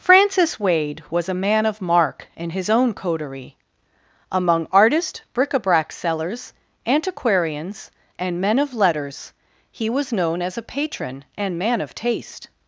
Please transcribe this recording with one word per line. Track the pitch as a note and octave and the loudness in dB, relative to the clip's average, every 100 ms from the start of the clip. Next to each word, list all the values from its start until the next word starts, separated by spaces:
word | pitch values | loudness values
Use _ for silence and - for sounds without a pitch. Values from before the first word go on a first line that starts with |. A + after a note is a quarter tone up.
Francis | - F#4 G4+ G4 E4+ - | 6 6 6 2 0 2
Wade | G3+ E3 D3+ D3 - | 0 2 0 -6 -4
was | E3+ E3+ | -2 -2
a | |
man | F3+ F#3+ G#3+ A3 | -2 0 2 0
of | G#3 | -2
mark | F3+ F3 D3 - - - | 2 2 2 -2 -20 -10
in | E3+ | -6
his | F3 F#3 | -4 0
own | A3+ B3+ | 2 2
coterie. | G3 F#3 D#3+ D3 C3+ C3 _ _ _ _ _ _ _ _ | 0 -4 -4 -4 -8 -12 _ _ _ _ _ _ _ _
Among | F#3 F3 E3 D#3+ | 0 2 2 4
artist, | F#3+ A3+ D4+ - - _ | 4 6 4 -2 -12 _
bric | - C#4 | -4 0
a | C4 | 0
brac | G3 E3+ D#3 | 2 2 0
sellers, | - F3 D#3+ E3 B3 - _ _ _ - | -4 -2 -2 -2 -6 -12 _ _ _ -2
antiquarians, | C#4+ F#4 F#4 A#3+ F#3+ E3 D3 E3+ G3+ - _ _ - | 0 0 -2 2 2 0 -4 -8 -10 -16 _ _ -6
and | F#3 F3 | -4 0
men | G3 A#3+ | 2 2
of | C#4+ | 0
letters | B3 F#3+ D#3 C#3+ - - _ _ _ _ | 2 2 2 -6 -10 -18 _ _ _ _
he | - A3 | -4 -2
was | B3+ C#4 | 0 0
known | G#3 E3+ E3+ | 0 0 0
as | F3+ G3+ | -4 -6
a | |
patron | - C#4 D4 - C#3+ C3+ - - | -8 -6 -6 -4 -8 -8 -14 -6
and | G3+ E3+ | -4 -2
man | G#3 A#3 | -2 -2
of | D3 | -4
taste. | - A#3+ G3+ - - - _ | -4 -4 -4 -6 -18 -20 _